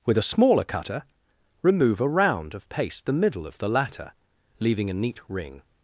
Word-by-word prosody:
With 115 Hz, -2 st, +2 dB
a 110 Hz, -, +2 dB
smaller 245 Hz, +2 st, +6 dB
cutter, -, -, -6 dB, 0.6 s
remove 130 Hz, -, +4 dB
a 135 Hz, -, +2 dB
round 165 Hz, -, +2 dB
of -, -, -14 dB
paste -, -, -5 dB
the 135 Hz, -, 0 dB
middle 195 Hz, +8 st, 0 dB
of -, -, -15 dB
the 100 Hz, -, -4 dB
latter, 130 Hz, +3 st, -2 dB, 0.4 s
leaving 110 Hz, -2 st, 0 dB
a 95 Hz, -, -4 dB
neat 115 Hz, +5 st, -4 dB
ring. 80 Hz, -8 st, -9 dB
115 Hz, 185 wpm, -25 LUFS, 100-160 Hz, 0.6 s, smaller